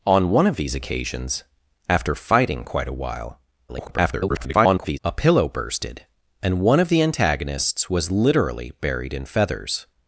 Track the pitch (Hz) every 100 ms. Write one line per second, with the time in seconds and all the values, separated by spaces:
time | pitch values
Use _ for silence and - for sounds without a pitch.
0 | - 95 90 113 196 - 69 69 - 64
1 | 62 62 64 - _ _ _ _ - 90
2 | - 71 - 117 127 64 - 71 65 65
3 | 64 58 57 - _ _ _ 62 - -
4 | 85 - - - - 107 110 95 - 73
5 | 82 - 156 165 69 64 57 - 58 -
6 | - _ _ _ 95 92 98 147 175 165
7 | 156 151 90 71 71 69 - - - 90
8 | 80 95 123 156 76 60 60 - 73 64
9 | 65 67 67 110 104 53 50 - - _